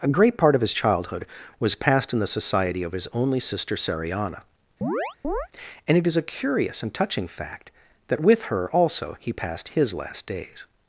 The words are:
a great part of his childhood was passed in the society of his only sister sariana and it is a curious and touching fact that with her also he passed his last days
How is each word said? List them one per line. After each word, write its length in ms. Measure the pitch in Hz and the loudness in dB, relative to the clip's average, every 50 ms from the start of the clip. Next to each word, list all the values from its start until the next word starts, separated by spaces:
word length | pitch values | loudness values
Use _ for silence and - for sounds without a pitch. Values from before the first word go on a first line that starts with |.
| - | 2
a 40 | |
great 280 | 139 139 165 208 240 233 | 2 4 6 6 4 6
part 200 | - 170 151 139 | 6 6 6 6
of 60 | 123 | 6
his 120 | 117 104 | 4 2
childhood 540 | - - - 113 98 87 92 - 95 92 - - - - - - - _ | 2 2 4 4 4 2 0 -4 -8 -8 -8 -12 -16 -20 -20 -20 -6 _
was 160 | 120 104 - | 0 0 0
passed 380 | - - 147 135 135 - - - | 2 2 4 4 4 2 0 0
in 60 | 117 | 0
the 80 | 101 | 0
society 560 | 95 - - - - - 98 95 90 87 90 90 | 0 0 -2 -2 0 2 2 2 2 0 -2 -4
of 100 | 85 90 | -4 -4
his 160 | 92 87 - - | -6 -8 -4 -2
only 280 | 120 127 135 131 131 | -2 0 0 0 0
sister 340 | - - 107 92 - - 107 | -2 -2 -2 -4 -2 -4 -2
sariana 680 | 90 - - 87 80 80 82 90 101 104 92 80 - - _ _ _ _ _ _ _ 202 269 359 508 679 880 - _ - 202 339 466 622 - - - - - - - _ | -2 0 -2 -2 -2 -2 -2 -2 -2 -2 -4 -6 -10 -16 _ _ _ _ _ _ _ -4 -4 -2 -2 -4 -6 -8 _ -6 -4 -4 -4 -6 -8 -14 -18 -18 -18 -18 -10 _
and 120 | - 156 | 2 2
it 100 | 180 170 | 4 4
is 80 | 170 156 | 2 0
a 80 | 165 165 | 0 -2
curious 580 | - - - - 277 277 226 - - - - | -4 -10 -6 -4 -2 -2 -2 -2 -2 -4 -6
and 120 | - 107 - | -6 -6 -2
touching 340 | - 196 196 - - 92 | -2 -2 -2 -2 -6 -6
fact 440 | 82 - - 82 76 - - _ - _ _ _ _ _ _ _ | -6 -10 -12 -12 -12 -12 -16 _ -20 _ _ _ _ _ _ _
that 140 | - 127 113 | -4 -4 2
with 240 | 156 208 226 226 - | 6 6 4 4 2
her 260 | - 113 95 90 - | -4 -2 -2 -2 0
also 460 | - 175 175 156 - - - - 87 - | 2 2 2 2 2 -4 -6 -8 -12 -8
he 140 | - 117 110 | -8 -8 -6
passed 360 | - - 87 80 - - - | -4 -6 -6 -6 -8 -10 -4
his 260 | - 160 147 110 92 | 0 2 2 2 0
last 320 | 78 69 69 - - - | -6 -8 -8 -10 -12 -8
days 400 | - 101 90 76 - - - - _ _ _ _ | -6 -8 -8 -8 -10 -16 -18 -18 _ _ _ _